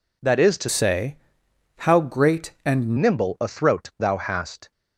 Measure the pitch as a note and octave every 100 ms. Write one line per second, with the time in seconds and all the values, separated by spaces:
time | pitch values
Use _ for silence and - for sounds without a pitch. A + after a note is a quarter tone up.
0 | _ _ C3 B2 F#3 F3 - - G#2 F2+
1 | B2 - _ _ _ _ _ _ - E3+
2 | C#3+ B2+ D3 E3 - _ C#3+ C3+ A#2 A#2
3 | A3+ D3 F#2+ - A2 - D3+ G2 - _
4 | G#2+ F#2+ - F#2 F2 - - _ _